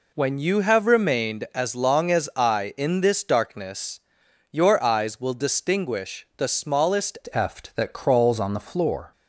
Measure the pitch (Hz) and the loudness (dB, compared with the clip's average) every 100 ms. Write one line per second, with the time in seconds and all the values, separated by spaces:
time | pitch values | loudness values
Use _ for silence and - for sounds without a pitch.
0 | _ - 135 139 156 202 196 220 208 233 | _ -4 -2 -2 0 0 4 2 4 2
1 | 190 120 110 110 113 127 127 123 127 143 | 4 0 0 -4 -8 -4 -4 0 2 2
2 | 175 175 147 - 117 107 101 - 147 185 | 2 0 0 0 2 2 -4 -4 -2 2
3 | 190 196 - 127 110 - 95 98 - - | 0 0 0 0 0 -8 -12 -10 -12 -14
4 | _ _ _ _ _ 143 180 214 120 110 | _ _ _ _ _ 2 4 4 2 0
5 | 110 - 127 127 139 - - 196 156 104 | -2 -4 -6 -4 -4 -2 -2 -2 -2 -6
6 | 95 - _ - 131 - - 143 165 202 | -8 -14 _ -6 -4 -4 -2 0 2 0
7 | 196 - - 120 98 - - - 110 - | -4 -12 -6 -4 -4 -6 -10 -6 -4 -2
8 | - 123 120 110 98 101 - 180 160 80 | 2 4 4 2 -2 -4 -6 -2 -2 -2
9 | - _ | -8 _